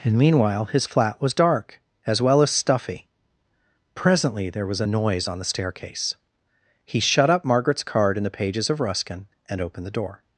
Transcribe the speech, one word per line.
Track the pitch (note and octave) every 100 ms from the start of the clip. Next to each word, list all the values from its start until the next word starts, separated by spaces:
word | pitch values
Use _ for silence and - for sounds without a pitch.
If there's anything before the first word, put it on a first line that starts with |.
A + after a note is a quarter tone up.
And | B2 A2
meanwhile, | D3+ D#3 G#2+ G2+
his | G#2+ C#3 -
flat | - A2 -
was | C3+
dark, | - E3+ C3 - - _ _ -
as | G#2+
well | B2+ C#3+
as | C#3+
stuffy. | - - B2+ - F#2 _ _ _ _ _ _ _ _ _
Presently | - F3+ F#3 C#3+ G#2 F#2
there | G#2
was | G2 G2
a |
noise | G#2+ G#2+ G#2+ F2+ F#2
on | F#2
the |
staircase. | F#2 - F#2 - - - - - _ _ _ _ _ _
He | _ A#2+
shut | - D3+ C#3+
up | F3
Margaret's | C3+ B2 B2 C#3
card | - A2+ G2+ G2
in |
the | G2+
pages | - G2 G#2 G#2+
of | D#3
Ruskin, | A2+ F#2 - F2+ G2 _ -
and | F#2+
opened | E2+ F#2
the | F2+
door. | A2 F#2+ F#2+ _